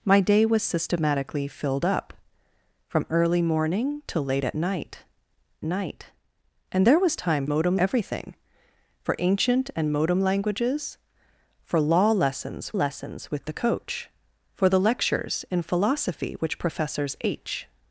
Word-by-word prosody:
My 195 0 +7
day 205 +3 +5
was 225 -1 +2
systematically 150 -4 0
filled 140 -1 -2
up - - -1 0.7
from - - 0
early 170 +1 +3
morning 170 - 0
till 155 -5 -2
late 135 0 0
at 125 - -2
night 175 +3 -3 0.6
night, 185 +5 -4 0.6
and 190 +1 +3
there 275 +7 +8
was 360 -4 +3
time 155 -6 0
modem 160 +5 +2
everything, 195 +4 -1 0.7
for - - -1
ancient 245 +9 +2
and 155 -2 -1
modem 160 +5 +2
languages, 210 +9 0 0.7
for 165 - +1
law 170 +8 +4
lessons 180 +2 -2
lessons 145 -9 -4
with 145 - -4
the 155 - -5
coach, 235 -1 -2 0.4
for 190 - +4
the 190 0 +4
lectures 220 +6 +1
in 180 -2 0
philosophy 185 - -1
which 160 -1 -2
Professors 150 -4 -2
H. - - -4
180 Hz, 135 wpm, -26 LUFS, 155-210 Hz, 0.7 s, there